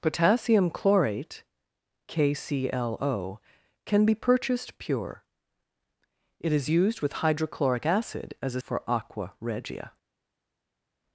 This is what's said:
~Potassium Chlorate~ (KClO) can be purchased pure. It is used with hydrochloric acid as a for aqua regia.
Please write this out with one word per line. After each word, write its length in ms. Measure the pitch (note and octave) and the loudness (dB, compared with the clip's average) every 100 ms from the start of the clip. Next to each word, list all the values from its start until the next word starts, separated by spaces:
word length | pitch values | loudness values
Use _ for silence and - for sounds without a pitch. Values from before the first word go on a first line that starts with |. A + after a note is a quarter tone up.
~Potassium 680 | D#3+ - E3+ A#3+ - G#3+ F3 | -2 2 4 4 4 4 4
Chlorate~ 720 | - G3 G3+ B2+ G#2 D#3 - _ _ _ _ _ _ - | 2 2 4 2 -2 -8 -16 _ _ _ _ _ _ -8
(KClO) 1300 | D#3+ C#3+ C#3+ - C#3 B2+ B2+ A#2+ A2+ C#3+ A2 F#2 G2+ _ _ _ _ | 0 0 0 -4 -2 -2 -2 -2 -2 -2 -2 -4 -10 _ _ _ _
can 180 | - G#3 | 0 2
be 120 | G#3+ | 4
purchased 640 | G#3+ - B3 - B3 - _ | 2 2 2 2 -4 -6 _
pure. 440 | - B2+ F#2 - _ _ _ _ _ _ _ _ _ _ _ _ | -4 -4 -4 -10 _ _ _ _ _ _ _ _ _ _ _ _
It 120 | E3 | 0
is 200 | D3+ C3 | 0 2
used 320 | E3 G3 A3+ | 2 2 0
with 180 | C#3+ - | -4 0
hydrochloric 680 | D#3+ D3+ D#3 - C3+ B2 D3+ | 0 0 -4 0 0 2 2
acid 480 | G3 A3+ - - - | 0 -2 -8 -8 -6
as 140 | C3+ B2+ | -4 -4
a 60 | |
for 240 | - A#2+ - | -4 -6 0
aqua 460 | A#2+ - - F#2+ _ | -2 -2 -8 -8 _
regia. 520 | A#2 G#2+ - G1+ - _ _ _ _ _ _ _ _ _ _ _ _ | -6 -6 -6 -10 -12 _ _ _ _ _ _ _ _ _ _ _ _